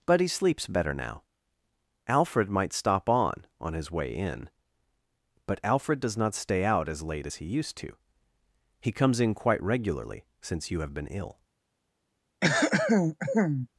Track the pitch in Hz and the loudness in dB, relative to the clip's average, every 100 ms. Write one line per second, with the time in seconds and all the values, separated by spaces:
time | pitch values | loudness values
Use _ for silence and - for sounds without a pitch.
0 | - 175 180 - 190 156 - 90 78 69 | 4 4 4 2 0 0 -2 0 0 -2
1 | 60 - _ _ _ _ _ _ _ _ | -6 -10 _ _ _ _ _ _ _ _
2 | - 135 170 120 101 98 95 - 104 95 | 0 2 4 2 2 2 0 0 2 2
3 | - 123 98 - - _ 82 80 76 82 | 4 2 2 -2 -12 _ -6 -4 -4 -2
4 | 67 58 95 62 - _ _ _ _ _ | -2 -2 -4 -6 -12 _ _ _ _ _
5 | _ _ _ _ - 98 101 131 - 143 | _ _ _ _ -6 -4 0 0 0 -2
6 | 123 107 110 - - 95 98 101 80 76 | 0 0 0 -2 0 2 4 2 0 -6
7 | 78 76 71 - 85 135 - - - - | -6 -6 -6 -8 -6 -4 -6 -10 -14 -14
8 | _ _ _ _ _ _ _ _ 120 - | _ _ _ _ _ _ _ _ -6 0
9 | 135 120 117 104 120 104 90 123 104 71 | 2 4 2 2 0 0 0 -2 -2 -4
10 | 55 52 _ _ - 85 - 87 76 71 | -6 -12 _ _ -8 -6 -4 -4 -4 -8
11 | 73 98 90 - _ _ _ _ _ _ | -8 -8 -10 -14 _ _ _ _ _ _
12 | _ _ _ _ 170 - - - 622 214 | _ _ _ _ 2 2 2 2 4 4
13 | 165 156 - 226 175 139 123 | 2 -2 -2 2 2 0 -4